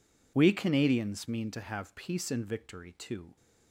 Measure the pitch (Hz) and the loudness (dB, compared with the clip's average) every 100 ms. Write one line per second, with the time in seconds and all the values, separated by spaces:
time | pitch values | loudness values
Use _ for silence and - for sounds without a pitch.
0 | _ _ _ 135 165 202 190 139 143 123 | _ _ _ 6 6 6 2 4 4 4
1 | 104 98 - 113 110 113 107 104 95 - | 0 -6 -6 -4 -4 -8 -8 -8 -8 -12
2 | - 175 - 123 104 113 - 90 87 - | -6 -6 -2 -4 -4 -6 -8 -16 -16 -18
3 | - 104 82 - _ _ _ | -8 -8 -8 -20 _ _ _